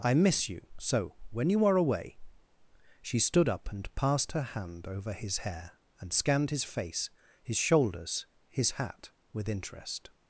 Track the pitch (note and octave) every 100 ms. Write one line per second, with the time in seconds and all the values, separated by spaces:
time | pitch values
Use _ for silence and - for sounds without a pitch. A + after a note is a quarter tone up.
0 | B2+ C#3 G3 - - F2 - - - B2
1 | F2 - - G#2+ D3 G#3+ G#3 F#3 D#3+ F#2
2 | - - - - _ _ - - - -
3 | - A#2+ - - C3+ F#2 - G2+ G2 -
4 | C#3 C#3+ - D#3+ C3+ A2+ F2+ E2+ F2+ F#2+
5 | G#2 F#2+ G#2 - G#2 E2+ E2+ _ _ _
6 | F#2 - - C#3+ D3 D3 - - F2 -
7 | - _ _ _ - A2 - D#3+ A#2 E2+
8 | E2 - - _ _ - A#2+ - A#2+ -
9 | - _ _ A2 G#2 G2+ - - - -
10 | - _